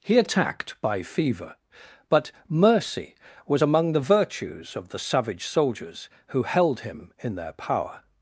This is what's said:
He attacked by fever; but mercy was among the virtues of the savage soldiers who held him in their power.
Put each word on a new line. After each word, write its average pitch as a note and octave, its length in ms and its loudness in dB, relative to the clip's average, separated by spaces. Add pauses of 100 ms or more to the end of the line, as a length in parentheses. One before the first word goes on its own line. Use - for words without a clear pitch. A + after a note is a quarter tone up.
He A3 140 4
attacked - 640 0
by G#2 220 -2
fever; A#2 520 -4 (540)
but D#3 220 2 (180)
mercy G3 640 2 (300)
was C#3+ 180 2
among D#3 320 4
the D#3 80 2
virtues B2+ 760 -2
of F#2 140 -8
the G2 100 -10
savage A2+ 460 -2
soldiers - 640 -2 (200)
who C3 160 -2
held E3 380 0
him F2 380 -14
in A2 160 -6
their E2 180 -10
power. - 500 -4 (180)